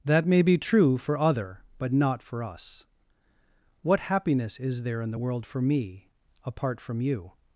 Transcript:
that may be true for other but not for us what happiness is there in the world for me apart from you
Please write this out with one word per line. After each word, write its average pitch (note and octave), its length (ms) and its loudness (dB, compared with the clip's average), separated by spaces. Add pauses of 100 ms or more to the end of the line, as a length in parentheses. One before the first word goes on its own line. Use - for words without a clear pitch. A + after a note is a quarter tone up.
that D#3 200 2
may F3+ 160 6
be F3 160 6
true D#3 400 4
for C#3+ 200 -4
other A#2+ 420 -2 (180)
but B2+ 160 -4
not C3+ 300 2
for A#2+ 200 -8
us - 420 -12 (960)
what F#3 200 2
happiness C#3+ 580 -2
is B2+ 240 -6
there A#2 180 -4
in A2+ 100 -4
the A2+ 80 -6
world B2 300 -6
for - 140 -8
me B2 480 -2 (360)
apart B2+ 360 -6
from A#2 200 -6
you A#2 320 -4 (220)